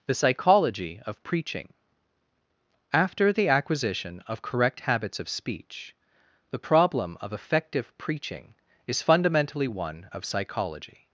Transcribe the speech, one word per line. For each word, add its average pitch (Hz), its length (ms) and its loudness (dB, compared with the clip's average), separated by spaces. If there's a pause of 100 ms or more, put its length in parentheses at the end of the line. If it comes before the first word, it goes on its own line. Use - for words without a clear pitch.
The - 80 0
psychology 131 880 4
of 107 160 -8
preaching. - 520 -6 (1160)
After 190 400 2
the 202 180 0
acquisition 123 760 -2
of 113 140 -6
correct 123 400 0
habits 110 380 -2
of 85 100 -8
speech, - 680 -10 (540)
the 127 100 -8
problem 139 640 2
of 101 100 -8
effective - 680 -2
preaching 87 560 -8 (320)
is - 160 -4
fundamentally 156 640 4
one 90 460 -6
of 95 120 -8
psychology. 98 880 -6